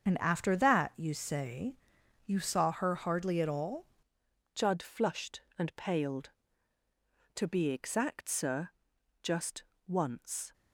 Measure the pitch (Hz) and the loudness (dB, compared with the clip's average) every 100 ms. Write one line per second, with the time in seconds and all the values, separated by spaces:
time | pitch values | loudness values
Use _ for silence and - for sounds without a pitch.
0 | 196 180 165 170 - 185 269 220 147 - | 2 2 2 2 2 4 6 6 2 -2
1 | 160 147 - 143 131 123 220 - _ _ | -4 -4 -4 -4 -4 -6 -8 -8 _ _
2 | _ _ - 196 - 190 160 165 185 180 | _ _ -2 -2 0 2 2 2 -2 0
3 | - 170 185 170 156 147 165 294 - _ | 0 0 2 2 2 0 -4 -6 -12 _
4 | _ _ _ _ _ - 208 180 - - | _ _ _ _ _ 0 2 2 -4 0
5 | 214 - - - _ - 165 - - 170 | 0 0 -12 -14 _ -4 -4 -4 -2 0
6 | 143 135 - _ _ _ _ _ _ _ | 0 -4 -10 _ _ _ _ _ _ _
7 | _ _ _ - 185 185 151 131 - 214 | _ _ _ -6 -2 2 2 0 -2 0
8 | 277 - - - 143 131 175 _ _ _ | 0 -4 -6 -2 0 -2 -4 _ _ _
9 | _ _ - 165 - - _ _ - 180 | _ _ -2 -2 -2 -10 _ _ -4 0
10 | 143 120 - - - _ _ | 0 -4 -8 -8 -8 _ _